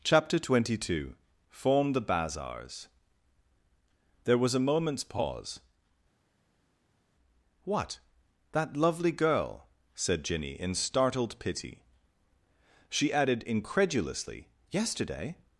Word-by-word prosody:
CHAPTER 155 +1 +5
twenty 120 -7 +1
two 75 -7 -3 0.3
Form 140 +1 +2
THE 130 - +1
BAZAARS 80 - -4 1.4
There 120 +1 +5
was 125 +1 +3
a - - +3
moment's 145 +1 +1
pause. - - -5 2.1
"What? - - -2 0.5
That 155 -2 -1
lovely 170 +2 +3
girl?" 155 -1 +1 0.3
said - - 0
Jinny 75 -5 -3
in 90 +5 -5
startled 125 +6 +1
pity. - - -6 1.1
She 145 - +2
added 130 -6 +3
incredulously, 115 - -1 0.2
"Yesterday? 220 +1 -2
130 Hz, 90 wpm, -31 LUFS, 100-155 Hz, 2.1 s, CHAPTER